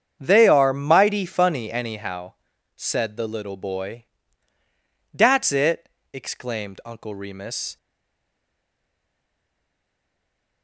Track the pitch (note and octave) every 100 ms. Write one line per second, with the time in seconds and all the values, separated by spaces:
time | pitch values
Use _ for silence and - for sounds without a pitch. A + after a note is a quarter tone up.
0 | _ _ C#3 G#3 A3 C#3+ C3+ C#3 C#3+ E3+
1 | G#3 G#3 F3+ - F3+ D3 A2 A#2+ A#2+ G#2+
2 | G#2 F2+ F2+ _ _ _ _ _ - C3
3 | A2 G#2+ A2 A2 G2+ G2 G2 F#2+ G2 A#2
4 | _ _ _ _ _ _ _ _ _ _
5 | _ C3+ A3+ C4+ - C#3 D3 E3 _ _
6 | _ C3+ - - B2 A2+ G2+ F#2+ A#2 A#2
7 | A2 G2 G2+ F#2+ G#2 - - - _ _
8 | _ _ _ _ _ _ _ _ _ _
9 | _ _ _ _ _ _ _ _ _ _
10 | _ _ _ _ _ _